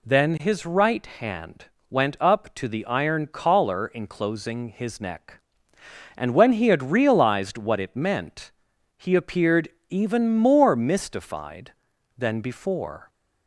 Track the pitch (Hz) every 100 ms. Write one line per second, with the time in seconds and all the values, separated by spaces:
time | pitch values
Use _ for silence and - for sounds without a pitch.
0 | 113 135 147 160 165 202 170 180 214 233
1 | - - 110 87 82 - - _ _ 131
2 | 139 139 165 208 - - 120 110 113 123
3 | 151 160 147 - 170 196 127 92 107 117
4 | 104 - 104 110 117 117 120 - 120 -
5 | 98 82 - - _ _ _ _ - -
6 | - - 123 131 247 220 240 165 131 202
7 | 285 220 117 101 98 117 107 104 92 120
8 | 180 156 78 - - _ _ _ _ _
9 | - 180 170 180 165 170 156 _ _ 185
10 | 208 233 233 220 240 294 254 123 120 190
11 | - 98 - 78 73 80 120 _ _ _
12 | _ - 120 110 120 - 196 180 80 73
13 | - _ _ _